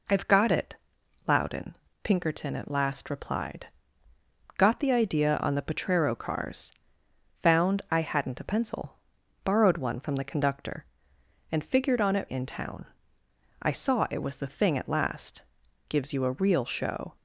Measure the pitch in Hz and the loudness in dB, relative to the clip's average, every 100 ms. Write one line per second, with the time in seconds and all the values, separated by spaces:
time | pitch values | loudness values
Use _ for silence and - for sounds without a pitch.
0 | - 196 - 196 220 175 - - _ _ | 2 0 4 4 6 0 -2 -18 _ _
1 | _ _ - 147 73 67 - - _ _ | _ _ 2 2 2 -6 -10 -16 _ _
2 | - 185 160 147 143 135 - 143 139 139 | 0 2 2 -4 -6 -6 -4 -2 -2 -4
3 | - 139 - 135 69 - - _ _ _ | -8 -8 -4 -4 -4 -10 -16 _ _ _
4 | - - _ _ - - 202 233 269 247 | -20 -20 _ _ -16 2 2 4 2 2
5 | 220 151 147 151 - 143 143 151 - 180 | 2 2 2 2 0 -2 -2 -6 0 2
6 | 147 117 - 82 - - - _ _ _ | 2 -2 -6 -6 -6 -6 -8 _ _ _
7 | _ _ _ _ 170 165 180 196 - 165 | _ _ _ _ 4 4 4 0 0 -2
8 | 160 151 - - - 214 233 - - _ | 0 -2 -2 -6 -2 -2 -2 -6 -8 _
9 | _ _ _ _ - 208 208 160 127 139 | _ _ _ _ 0 4 4 4 -2 -4
10 | - 139 135 147 139 135 - - - _ | -4 -4 -2 0 0 0 -10 -10 -14 _
11 | _ _ _ _ _ 156 - 262 262 247 | _ _ _ _ _ -4 2 0 2 2
12 | 196 196 - 131 127 - - - - _ | 2 0 -2 -6 -6 -8 -8 -10 -14 _
13 | _ _ _ _ _ _ - - - 247 | _ _ _ _ _ _ -2 0 0 2
14 | - - 139 - 135 - 202 139 - 151 | 0 -2 -4 -6 -10 0 0 2 -2 -2
15 | - - - - _ _ _ _ _ 151 | -2 -4 -12 -14 _ _ _ _ _ -2
16 | 135 135 131 131 196 160 117 - - - | -2 -2 -2 0 2 2 0 -4 -4 -6
17 | - - | -10 -12